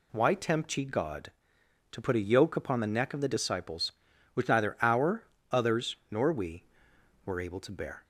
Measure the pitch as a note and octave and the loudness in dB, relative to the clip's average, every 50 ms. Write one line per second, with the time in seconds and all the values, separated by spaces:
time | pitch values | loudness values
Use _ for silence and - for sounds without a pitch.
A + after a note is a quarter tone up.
0 | _ _ - A2 A#2 C#3 F#3+ G3 - - D#3+ D#3 D#3 - - C#3 C3+ C3+ C3+ A2 | _ _ -2 2 2 2 2 0 0 0 0 0 0 -2 -4 -4 -4 -2 -2 -2
1 | E2+ D2+ D2+ D2 B1+ - _ _ _ _ _ _ _ _ _ _ _ _ - - | -2 -2 -6 -10 -12 -14 _ _ _ _ _ _ _ _ _ _ _ _ -14 -6
2 | - - B2 A2+ G2+ G2 A#2 C3 D#3 D#3+ - D#3 - - C3 A#2+ A2 G#2+ G#2+ A2+ | -2 0 0 0 2 6 6 6 6 6 2 -4 -2 0 -2 0 0 0 0 0
3 | C3 - - C#3+ C#3+ C3 A2+ G#2+ - - G#2 F2+ - - D#2+ E2 - - _ _ | -2 -2 -2 -4 -2 -2 -2 -2 -2 -2 -4 -4 -4 -8 -6 -6 -6 -6 _ _
4 | _ _ _ _ _ _ _ C3 A#2+ - B2+ A2+ G#2+ G2+ - - A#2 A#2 A#2 A#2+ | _ _ _ _ _ _ _ -2 2 4 4 4 4 0 -2 0 2 2 4 4
5 | C#3 E3 G#3+ A3+ - _ _ _ _ _ - B2+ A2+ A#2 A2+ A#2 B2+ - - _ | 2 0 0 -4 -8 _ _ _ _ _ 0 2 2 2 0 0 -2 -6 -10 _
6 | _ _ G#2 G#2+ B2+ D#3+ E3 A#2 F#2 E2 D#2+ E2 _ _ _ _ _ _ _ _ | _ _ -2 0 0 0 0 0 -4 -6 -8 -12 _ _ _ _ _ _ _ _
7 | _ _ _ _ _ G#2 F#2 F2+ F2+ F2 F2 F#2 - - G2 D#2+ E2 C#2 - - | _ _ _ _ _ -6 -4 -4 -4 -6 -8 -10 -10 -10 -10 -8 -8 -10 -10 -14
8 | _ | _